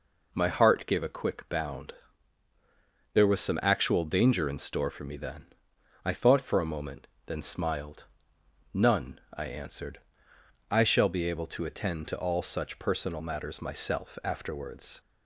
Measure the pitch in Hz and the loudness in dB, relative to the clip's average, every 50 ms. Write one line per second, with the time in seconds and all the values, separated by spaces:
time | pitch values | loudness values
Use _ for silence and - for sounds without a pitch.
0 | _ _ _ _ _ _ _ - 90 90 - - 117 110 - - - - 95 87 | _ _ _ _ _ _ _ 0 0 0 4 6 6 6 6 4 2 -2 0 0
1 | 80 80 - - - 98 - - - _ - 80 80 73 71 65 69 - - - | 0 -4 -6 -2 -2 -2 -4 -4 -8 _ -2 -2 -2 -2 -6 -8 -10 -14 -18 -20
2 | _ _ _ _ _ _ _ _ _ _ _ _ _ _ _ _ _ _ _ _ | _ _ _ _ _ _ _ _ _ _ _ _ _ _ _ _ _ _ _ _
3 | _ _ _ 107 104 101 101 95 - - 85 - - 98 98 - - - 110 87 | _ _ _ 4 6 6 4 2 2 0 0 0 2 2 2 2 2 2 2 2
4 | 82 78 87 92 113 131 110 92 80 71 71 71 - - - 78 71 71 - - | 2 2 2 4 4 4 4 2 0 -2 -2 -4 -4 -4 -2 -2 -2 -2 -4 -8
5 | 76 69 71 69 71 67 69 76 - - - _ _ _ _ _ _ _ _ _ | -10 -8 -8 -8 -8 -8 -10 -10 -16 -20 -20 _ _ _ _ _ _ _ _ _
6 | _ 95 92 - - 120 135 139 - - 107 95 82 80 78 73 71 71 67 - | _ -4 -4 4 6 6 6 6 4 2 2 2 2 0 -4 -4 -6 -8 -10 -12
7 | - _ _ _ _ - - 76 - - - - 85 80 78 73 71 73 76 - | -16 _ _ _ _ -6 -6 -4 -2 -4 -2 -2 -2 -2 -2 -2 -6 -10 -14 -18
8 | - _ _ _ _ _ _ _ _ _ _ _ _ _ - 95 107 120 110 87 | -20 _ _ _ _ _ _ _ _ _ _ _ _ _ 0 4 4 4 4 2
9 | 65 64 64 - _ _ - - 76 73 - 76 71 73 - - 73 71 69 - | -2 -6 -14 -16 _ _ -8 -8 -6 -6 -6 -8 -8 -10 -8 -8 -8 -8 -10 -14
10 | _ _ _ _ _ _ - - _ _ _ _ _ _ 101 110 113 - - 123 | _ _ _ _ _ _ -20 -20 _ _ _ _ _ _ 2 4 4 6 6 6
11 | 110 95 85 90 85 85 85 78 82 - - - 85 78 - - - 98 85 78 | 4 4 4 0 0 0 0 -2 -4 -6 -4 -6 -6 -6 -4 -4 -4 -2 -2 -4
12 | 78 - - - - 90 87 87 - - - 87 76 - - _ - 104 92 - | -4 -6 -6 -4 -2 0 0 0 0 0 -2 -2 -4 -4 -8 _ -2 -2 0 0
13 | - 90 85 78 80 80 78 76 - 76 - - - 69 - - - - 90 - | -2 -4 -4 -4 -4 -4 -4 -4 -6 -6 -8 -6 -8 -6 -2 -2 0 0 0 -2
14 | - - - - - - 85 - - - 78 71 69 67 - - - - - - | -4 -10 -14 -6 -4 -4 -4 -4 -6 -8 -6 -6 -6 -8 -10 -10 -8 -10 -10 -10
15 | _ _ _ _ _ | _ _ _ _ _